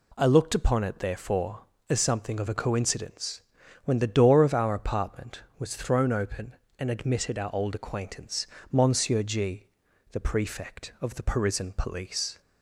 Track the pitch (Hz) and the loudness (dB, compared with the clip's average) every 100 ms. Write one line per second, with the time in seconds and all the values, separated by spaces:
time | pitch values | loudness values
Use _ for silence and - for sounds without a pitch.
0 | _ - 131 147 156 - - 117 98 - | _ 0 6 6 4 2 2 2 -2 -4
1 | 98 90 - 98 90 104 _ _ _ 131 | -6 -6 -2 -2 -2 -10 _ _ _ -2
2 | - 113 101 110 101 107 127 117 117 - | 0 -2 -4 -6 -4 -2 0 0 0 -4
3 | - - - - _ _ - - - 123 | -8 -10 -12 -12 _ _ -20 -10 -2 0
4 | 117 117 120 147 147 131 113 101 - 110 | 2 8 8 10 6 4 0 -2 -2 -2
5 | 90 - 117 - - _ 117 - - 127 | -2 -8 -18 -18 -20 _ -10 -8 0 2
6 | 131 110 98 - 113 - _ _ 127 113 | 2 0 -2 -6 -12 -16 _ _ -4 -2
7 | 127 123 - 107 101 98 104 98 - 104 | -2 -2 -2 -4 -4 -2 -2 -4 -8 -8
8 | 95 - 73 - - - - 131 131 127 | -8 -14 -10 -10 -10 -14 -2 4 4 2
9 | - 113 107 110 98 95 _ _ _ _ | 0 0 0 -2 -2 -6 _ _ _ _
10 | _ 104 - 110 107 - - - - _ | _ -6 -2 -2 -2 -6 -14 -14 -18 _
11 | 123 - - 127 101 - 95 - - 87 | -8 -4 -2 0 0 -2 -6 -4 -4 -6
12 | 95 - - - _ _ | -8 -8 -8 -10 _ _